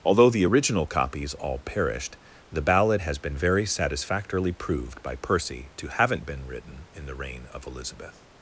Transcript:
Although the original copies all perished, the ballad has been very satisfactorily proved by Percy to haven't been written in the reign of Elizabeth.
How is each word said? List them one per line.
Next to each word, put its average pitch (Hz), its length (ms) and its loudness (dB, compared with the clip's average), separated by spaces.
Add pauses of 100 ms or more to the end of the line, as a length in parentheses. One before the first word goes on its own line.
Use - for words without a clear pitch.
Although 117 280 8
the 104 140 4
original 101 420 4
copies 71 480 -2
all 69 240 -6
perished, 64 580 -4 (340)
the 80 120 -4
ballad 98 400 4
has 78 180 -4
been 71 180 -6
very 90 300 2
satisfactorily 92 880 -2
proved 65 500 -4
by 64 140 -8
Percy 67 600 -2
to - 120 -10
haven't 120 360 0
been 69 220 -10
written 64 480 -14
in 71 120 -12
the 65 100 -10
reign 64 360 -12
of - 140 -12
Elizabeth. 64 560 -12 (200)